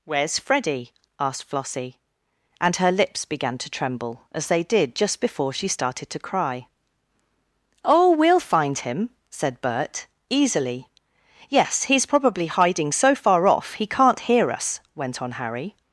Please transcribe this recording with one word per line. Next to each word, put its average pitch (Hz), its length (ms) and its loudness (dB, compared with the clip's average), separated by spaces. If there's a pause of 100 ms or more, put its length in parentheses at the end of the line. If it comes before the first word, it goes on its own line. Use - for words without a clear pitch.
"Where's 147 340 -2
Freddie?" 151 540 -2 (260)
asked 139 240 -4
Flossie, 131 540 -8 (600)
and 175 180 2
her 185 140 4
lips - 340 0
began 131 340 -6
to - 100 -10
tremble 123 600 -6
as 156 160 -6
they 170 160 0
did 165 320 0
just - 240 -2
before 139 340 -4
she - 140 -6
started 131 420 -6
to - 100 -10
cry. 135 480 -6 (1160)
"Oh, 349 260 6
we'll 330 280 6
find 147 400 0
him," 156 320 -4 (180)
said 131 320 -6
Bert, 123 460 -4 (220)
easily. 147 580 -2 (640)
"Yes, - 340 2
he's 269 220 2
probably 233 420 0
hiding 170 460 0
so 269 240 4
far 185 320 4
off - 260 2
he 214 140 -4
can't 262 340 2
hear 226 300 2
us," - 280 -6 (160)
went 131 260 -6
on 123 120 -6
Harry. 127 420 -8 (180)